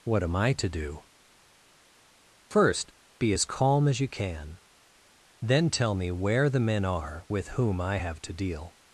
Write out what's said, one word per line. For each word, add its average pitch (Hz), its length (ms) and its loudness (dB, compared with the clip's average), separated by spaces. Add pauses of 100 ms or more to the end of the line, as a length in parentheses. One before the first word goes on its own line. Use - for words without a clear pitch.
"What 107 200 2
am 85 120 0
I 110 180 2
to - 160 -2
do?" 78 340 -8 (1500)
"First 185 420 2 (280)
be 110 140 2
as 95 140 0
calm 143 440 2
as 127 120 0
you 135 80 0
can. 82 520 -8 (840)
Then 143 280 2
tell 110 260 0
me 90 160 -2
where 104 380 2
the 131 100 2
men 107 260 2
are 80 420 -4
with 101 220 -4
whom 104 320 0
I 95 160 -2
have 87 280 -6
to 101 100 -12
deal." 85 440 -6 (160)